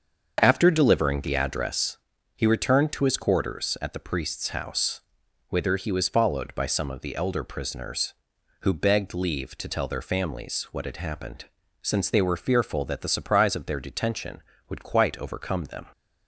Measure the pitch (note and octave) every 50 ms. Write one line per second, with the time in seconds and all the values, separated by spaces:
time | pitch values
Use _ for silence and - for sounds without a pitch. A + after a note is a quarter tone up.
0 | _ _ _ _ _ _ _ - - A2+ B2 - E3+ F3+ E3 D#3 C#3+ A#2+ F#2 C#2+
1 | D#2+ C#2+ C#2 C#2+ C#2+ C#2+ C#2 C2+ C#2 C#2 C2 B1+ A#1 G1+ - - - - - _
2 | _ _ _ _ _ _ _ _ A#2 A2 A2+ A2+ - - C3 C#3 D3+ D3+ - -
3 | C#3+ C3 - - - - F#2+ D#2+ - - A1 - - - - - - D2 - -
4 | _ - - F2+ D#2 - - - - - - - D#2+ - - - - - - -
5 | _ _ _ _ _ _ _ _ _ _ G2 F2+ F2 F#2+ F#2+ F#2+ - A2 F#2 F#2
6 | F#2 - - A#2 A#2 G2 D2 C#2 A#1+ - - - C#2 C2+ - - D2+ C#2 C2+ -
7 | - D2 - - F2 F#2+ E2+ D2 B1+ - - - C#2 - - B1+ B1 G#1+ - -
8 | - - _ _ _ _ _ _ _ _ _ _ - G2+ F2+ D2 - G2+ G2+ G#2+
9 | G2+ - - F2+ F#2 F2+ D#2 C#2 B1+ - - - - D2+ - D2+ D2 B1+ C#2 B1+
10 | - - F#2 F#2 F#2+ D#2+ B1 A#1 A1 - - - - - - D2 C#2 C#2 - -
11 | F2+ D#2+ D2+ - A#1 A1+ A#1 - - _ _ _ _ _ _ _ - - - G2+
12 | F2+ - - G#2+ F#2+ F#2 F2 - - - B2+ A#2+ A2+ - - D2 C#2 D2 C#2+ -
13 | - - - F2 - - G#2 G2+ A2 G#2 - E2+ C#2 - D#2 C#2 B1+ C#2 - -
14 | - A#2 A2 - - - - - _ _ _ _ _ _ G2 - - - - A2+
15 | A2 E2 - - C#2+ C#2+ - - - - G2 F2+ D#2 - A1 G1+ - - - _
16 | _ _ _ _ _